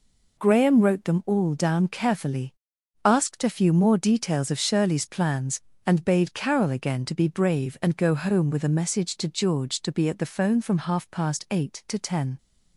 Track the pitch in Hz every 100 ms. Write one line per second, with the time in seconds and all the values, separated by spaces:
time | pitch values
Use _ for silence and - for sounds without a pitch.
0 | _ _ _ _ 202 220 277 262 202 196
1 | - 170 196 202 175 147 165 165 185 -
2 | 240 202 147 131 131 _ _ _ _ _
3 | 208 247 - - 240 - 185 165 208 208
4 | 202 226 - 151 139 147 - 208 202 151
5 | - - 165 139 131 - - - - 175
6 | 190 180 175 - 254 285 175 131 143 127
7 | 127 160 165 175 185 156 131 - 175 165
8 | 170 151 180 202 151 151 151 156 170 208
9 | 175 - 165 - 196 147 131 - - 156
10 | 156 - 156 - 196 233 - 180 170 175
11 | - - 160 151 - 196 143 - - 214
12 | - 175 135 131 _ _ _